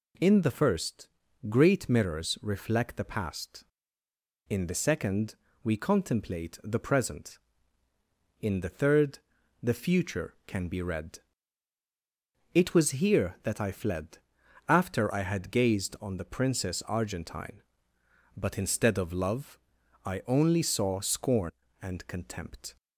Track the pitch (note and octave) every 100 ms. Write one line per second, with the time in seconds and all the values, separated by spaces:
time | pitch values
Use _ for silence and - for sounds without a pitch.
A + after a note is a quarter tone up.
0 | _ _ F3 G#3 D3+ - C#3+ E2 - -
1 | - _ _ _ G#2 A#2 E3 G3 - A#2+
2 | F#2+ D#2 E2 - G#2+ G2 - A2+ A#2+ -
3 | G2+ A2+ E2+ - - - _ _ _ _
4 | _ _ _ _ _ G2+ E2+ F2+ - D3+
5 | G#2+ G2 G#2+ - _ _ G#2+ G#2+ - G3+
6 | F#3 A#2 - E2+ E2+ - - A2 - C#3
7 | A#2 D#2 - - _ _ _ _ _ _
8 | _ _ _ _ A2 F#2+ F2+ - C#3+ D3+
9 | C#3+ - _ _ _ _ A#2 A#2+ - F3+
10 | E3+ F2 D#2+ _ - G2+ F2 F2+ F2 D#2+
11 | D#2+ - _ _ _ _ _ _ _ _
12 | _ _ _ _ _ E3 F3+ F3 D3 C3
13 | G3+ F#3 F#2 - - G#2+ G2+ - G#2+ E2
14 | D#2 - _ _ _ - - E3 F3 -
15 | G#2+ G2+ F#2 G2+ F2 B2 B2 G#2 F#2 -
16 | G#2 F2+ F2+ - C3 B2+ F#2+ E2+ - G#2+
17 | A2 F2+ D#2+ D#2 - - _ _ _ _
18 | _ _ _ - G2+ - F#2+ - A#2+ G2+
19 | F2 F2+ F#2 A#2+ - - _ _ _ _
20 | G2 F#2+ - C3 D#3+ E3+ D#3+ - G2 F#2+
21 | - - - A#2+ E2 _ _ _ F#2+ F2+
22 | - F2+ F2+ - - - - - _